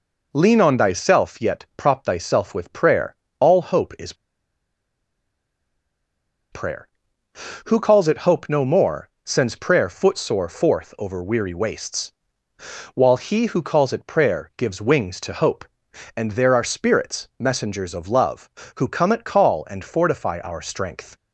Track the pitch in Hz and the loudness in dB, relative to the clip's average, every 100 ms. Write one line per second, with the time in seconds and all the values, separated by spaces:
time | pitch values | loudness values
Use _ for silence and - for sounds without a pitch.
0 | _ _ _ 139 190 233 170 123 104 87 | _ _ _ 2 4 6 4 4 2 0
1 | - 170 87 - 107 - - - 147 131 | 2 2 2 -2 -4 -4 -10 -2 0 0
2 | - 90 - 120 95 98 - - 165 104 | -2 -4 0 -2 -2 -8 -10 0 2 2
3 | 50 _ _ _ 147 180 - - 95 - | -2 _ _ _ 4 4 2 -2 -2 -10
4 | 71 - _ _ _ _ _ _ _ _ | -16 -16 _ _ _ _ _ _ _ _
5 | _ _ _ _ _ _ _ _ _ _ | _ _ _ _ _ _ _ _ _ _
6 | _ _ _ _ _ - 90 - - _ | _ _ _ _ _ -8 -8 -8 -14 _
7 | _ _ _ - - - - 220 - 208 | _ _ _ -20 -18 -16 0 0 6 4
8 | 156 147 180 165 - 147 131 180 104 73 | 4 2 2 0 0 -2 2 2 2 -2
9 | - _ - - 123 - - 180 95 - | -12 _ -4 0 0 -4 0 2 2 2
10 | 190 - - 104 87 - 165 87 - - | 0 0 -4 -2 -4 0 0 0 -4 -12
11 | 101 92 90 117 98 85 107 73 - - | -8 -8 -4 -2 -2 -4 -6 -6 -10 -10
12 | - _ _ _ _ _ - - - - | -10 _ _ _ _ _ -18 -18 -12 2
13 | 127 127 - 208 233 180 - 156 135 - | 4 4 0 -2 0 -2 0 0 0 -2
14 | - - 131 82 73 - 117 90 104 151 | -4 0 0 0 -8 -6 -6 -4 0 0
15 | 92 92 - - 147 - - _ _ - | 0 -10 -12 -2 -2 -2 -14 _ _ -20
16 | - - 113 104 127 123 117 - 233 220 | -14 -6 -6 0 2 2 0 -4 0 0
17 | - - - _ 123 131 110 98 92 90 | -2 -12 -14 _ -4 -2 -6 -6 -8 -8
18 | 90 127 90 60 - - - - 131 - | 0 0 0 -4 -18 -20 -20 -6 -6 0
19 | 180 226 - 202 165 85 - 98 - 165 | 0 0 0 2 2 0 -8 -14 -6 -2
20 | 170 135 101 87 87 80 - - 92 78 | 0 0 -4 -6 -8 -10 -10 -8 -8 -8
21 | - - _ | -20 -20 _